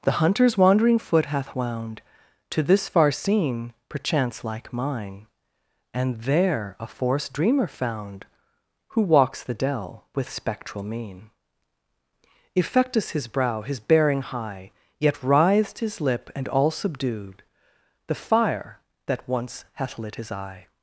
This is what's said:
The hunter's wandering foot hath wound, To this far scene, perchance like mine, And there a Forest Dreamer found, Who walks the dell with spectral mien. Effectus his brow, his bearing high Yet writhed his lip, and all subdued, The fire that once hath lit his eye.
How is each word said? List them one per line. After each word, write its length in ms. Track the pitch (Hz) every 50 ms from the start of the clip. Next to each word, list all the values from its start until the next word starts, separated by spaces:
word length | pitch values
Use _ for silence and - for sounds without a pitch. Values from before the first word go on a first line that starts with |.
| -
The 140 | 139 131
hunter's 400 | - 156 170 196 - 254 247 214
wandering 400 | 196 185 185 196 214 220 233 233
foot 300 | 226 - - - 160 151
hath 280 | 143 143 139 131 - -
wound, 460 | 127 123 120 117 113 113 113 110 - _ _ _ _ _ _ _ _ _ _
To 120 | - 156 147
this 240 | 143 185 202 -
far 240 | - _ 175 156 147
scene, 640 | 135 - - 190 208 220 175 139 120 117 117 117 - _ _ _
perchance 560 | - 143 - - 165 147 131 120 - - -
like 260 | 113 110 110 _ -
mine, 560 | - 120 127 147 139 117 104 98 98 98 110 _ _ _ _ _ _ _ _ _ _ _ _ _ -
And 280 | 127 127 131 120 113
there 560 | 110 127 143 165 190 190 151 113 104 98 98 _
a 80 | 117
Forest 460 | - - - 127 123 131 143 - - -
Dreamer 340 | 143 160 214 277 285 220
found, 580 | 151 - - 131 120 113 107 104 101 101 98 - _ _ _ _ _ _ _ _ _ _ _ _ _
Who 120 | - 233
walks 420 | 214 175 160 143 131 - - - -
the 100 | - 117
dell 520 | - 135 139 143 113 98 90 98 107 _ _ _
with 140 | 143 127 -
spectral 560 | - - _ 117 107 - - - - 104 101
mien. 460 | 104 113 117 117 104 92 90 107 110 _ _ _ _ _ _ _ _ _ _ _ _ _ _ _ _ _ _ _ _ _ _ _ _ _
Effectus 560 | 185 170 - - 254 254 254 - 233 - -
his 160 | - 156 131
brow, 340 | 120 - 139 131 123 113 110
his 200 | 104 131 139 120
bearing 400 | - - 160 160 156 147 139 139
high 500 | 131 - - 123 113 107 98 95 92 95 _ _ _ _ _ _
Yet 220 | 147 147 143 -
writhed 580 | 127 131 143 147 165 185 202 214 208 - - -
his 220 | 226 214 - -
lip, 300 | 156 135 123 120 _ - -
and 140 | 143 131
all 240 | - - 135 139 156
subdued, 720 | 156 - - 190 147 131 139 127 113 107 101 98 98 - _ _ _ _ _ _ _ _ _ _ _ _ _
The 80 | - 151
fire 640 | - - - 226 226 233 170 120 98 98 104 - _ _ _ _ _ _
that 200 | - 131 - -
once 380 | - 127 120 120 120 - - - _ _
hath 260 | - 135 127 - -
lit 160 | 110 107 -
his 160 | - 113 -
eye. 380 | 104 98 98 98 95 92 90 _ _ _